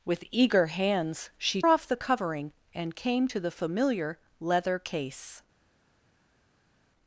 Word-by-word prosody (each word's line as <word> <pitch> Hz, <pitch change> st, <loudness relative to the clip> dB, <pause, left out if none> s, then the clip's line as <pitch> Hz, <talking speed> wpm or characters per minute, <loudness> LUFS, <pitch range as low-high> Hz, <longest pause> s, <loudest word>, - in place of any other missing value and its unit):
With 175 Hz, 0 st, -2 dB
eager 220 Hz, -6 st, +6 dB
hands 175 Hz, -1 st, -1 dB
she 195 Hz, -, +1 dB
off 320 Hz, -1 st, +6 dB
the 255 Hz, -, -1 dB
covering 160 Hz, -, -2 dB, 0.2 s
and 165 Hz, -1 st, -6 dB
came 250 Hz, +6 st, +1 dB
to 245 Hz, -5 st, -4 dB
the 175 Hz, -2 st, -2 dB
familiar 170 Hz, -, -1 dB, 0.2 s
leather 180 Hz, +2 st, +1 dB
case. 145 Hz, -8 st, -6 dB
180 Hz, 120 wpm, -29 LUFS, 165-235 Hz, 0.2 s, eager